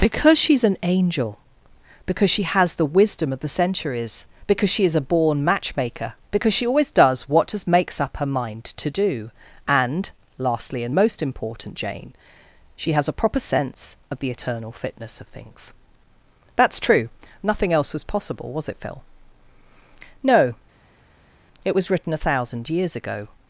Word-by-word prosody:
"Because 295 +10 +5
she's 280 -6 +5
an 200 -4 +3
angel, 175 - 0 0.7
because 185 0 +2
she 205 - +3
has 185 -2 +3
the 160 - 0
wisdom 175 -2 +3
of 135 0 -7
the 150 - -4
centuries, 145 - -1 0.2
because 205 -1 +3
she 200 - +2
is 175 -3 +3
a 160 - +3
born 155 0 +1
matchmaker, 125 -4 -2 0.2
because 210 +1 +2
she 240 - +3
always 280 +4 +2
does 130 -1 +5
what 160 +3 +3
just 205 -4 -1
makes 175 -2 +2
up 140 -1 -3
her 145 - -3
mind 120 -5 -5
to 150 - -3
do, 145 - -2 0.4
and, 140 +6 +1 0.3
lastly 125 -1 -3
and 120 +4 -4
most 200 -3 +3
important, 115 -5 -7
Jane, - - -8 0.6
she 160 - -3
has 145 -2 +2
a - - -2
proper 225 +5 0
sense 140 - +1
of 140 - -7
the 135 - -4
eternal 115 -2 -4
fitness 115 -1 -7
of - - -18
things." - - -11 0.8
"That's - - +5
true. 115 - +3 0.3
Nothing 205 -3 0
else 150 -3 +3
was 155 - -6
possible, 205 -1 -5
was - - -5
it, - - -9
Phil?" - - -12 1.2
"No. 235 - +5 1.1
It - - 0
was 190 0 0
written 175 -3 -1
a - - -2
thousand 120 -3 -2
years 170 -3 -1
ago." 105 -3 -8
155 Hz, 165 wpm, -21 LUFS, 125-195 Hz, 1.2 s, Because